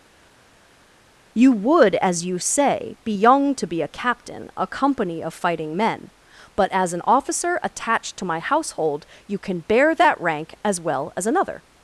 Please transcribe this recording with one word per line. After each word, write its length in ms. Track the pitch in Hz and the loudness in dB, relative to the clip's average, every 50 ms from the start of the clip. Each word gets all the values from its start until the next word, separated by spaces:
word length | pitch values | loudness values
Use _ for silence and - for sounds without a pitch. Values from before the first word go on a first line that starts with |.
| _ _ _ _ _ _ _ _ _ _ _ _ _ _ _ _ _ _ _ _ _ _ _ _ _ _ _ | _ _ _ _ _ _ _ _ _ _ _ _ _ _ _ _ _ _ _ _ _ _ _ _ _ _ _
You 160 | 220 247 269 | 6 6 6
would 440 | 254 202 190 254 320 339 262 190 180 | 6 4 2 4 6 6 6 6 6
as 280 | 170 - 190 175 165 170 | 2 0 0 0 0 -4
you 140 | 180 185 175 | -4 -4 -4
say 580 | - - - 285 285 247 165 - - - - _ _ | -4 -2 0 2 2 2 0 -2 -4 -10 -14 _ _
be 80 | - | -6
young 440 | 214 190 208 233 269 277 277 285 269 | -2 4 6 6 6 6 2 0 0
to 120 | - - | -2 -4
be 140 | 165 170 165 | -6 -4 -6
a 60 | 147 | -6
captain 640 | - - - - 247 233 - - - 151 - 107 - _ | -6 -8 -6 -4 -4 -4 -4 -10 -18 -16 -16 -16 -14 _
a 80 | - 185 | -6 -6
company 560 | - - - 269 285 269 - 208 175 165 160 | -6 -2 0 0 0 2 0 -4 -4 -4 -6
of 120 | - 165 - | -8 -10 -8
fighting 420 | - - 175 170 160 160 156 156 | -4 -2 -2 -2 -2 -6 -6 -2
men, 340 | 180 226 208 151 - - - _ _ _ _ - - - - _ | 0 0 0 -2 -4 -10 -20 _ _ _ _ -20 -20 -20 -8 _
but 160 | - 190 175 | 0 0 2
as 200 | - 190 185 175 | 2 0 0 0
an 100 | 180 175 - | -2 -4 2
officer 560 | - 226 269 - - 330 - - 349 349 - | 2 2 2 2 -2 -6 -4 -2 -2 -2 -2
attached 560 | - 202 _ - - 226 226 - - - - | -4 -6 _ -6 -4 -2 -2 -2 -4 -8 -10
to 80 | - 196 | -8 -6
my 140 | 180 160 165 | -4 -4 -4
household 680 | 165 - 269 320 311 - - - 160 160 143 151 - - - - _ | -2 -2 -2 -2 -2 -4 -6 -2 -2 -2 -2 -4 -10 -16 -20 -20 _
you 100 | - 202 | -8 -8
can 220 | 190 - 202 202 170 | -8 -6 -6 -6 -6
bear 340 | 156 - 214 240 277 311 320 | -2 0 2 4 4 2 4
that 260 | - 349 349 - - | 4 2 2 2 2
rank 360 | 170 170 156 147 160 - - _ - | -2 -2 -2 -2 -6 -12 -14 _ -4
as 160 | 214 196 175 | -4 -4 -2
well 320 | 160 165 143 131 147 - - | -2 -2 -2 -2 -4 -6 -8
as 100 | - 180 | -4 -2
another. 380 | 220 285 392 311 - - - _ _ _ _ | 0 0 0 0 -2 -6 -14 _ _ _ _